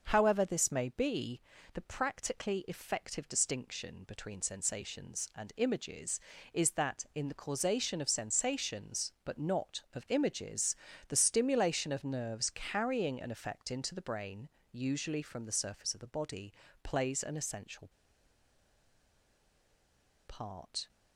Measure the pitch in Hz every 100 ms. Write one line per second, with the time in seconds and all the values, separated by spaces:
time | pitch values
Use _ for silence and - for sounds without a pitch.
0 | - 214 214 202 185 170 - 139 123 -
1 | 277 190 117 123 - - - - - -
2 | 262 - - - - 196 - 180 - 190
3 | - - - 143 - 131 - - - 92
4 | 92 107 110 98 - 98 - 104 98 -
5 | 92 117 - - 104 - 254 220 - 90
6 | - - - - - - 165 - 143 -
7 | - 151 143 - - 139 180 233 - 175
8 | 139 - 110 - 247 269 - 107 104 -
9 | - _ - - 156 180 - - - 127
10 | - 277 285 - 104 107 - - - -
11 | - - - 226 254 262 185 160 156 135
12 | 139 131 117 113 - - - 202 240 254
13 | 165 127 120 113 110 104 - 127 - 180
14 | 180 110 98 98 139 _ _ 120 131 143
15 | - 151 147 120 110 - 101 104 - 98
16 | 120 156 151 98 101 - - - - 143
17 | 131 135 - 151 - 101 98 - - _
18 | _ _ _ _ _ _ _ _ _ _
19 | _ _ _ _ _ _ _ _ _ _
20 | _ _ - - 107 92 - - - _
21 | _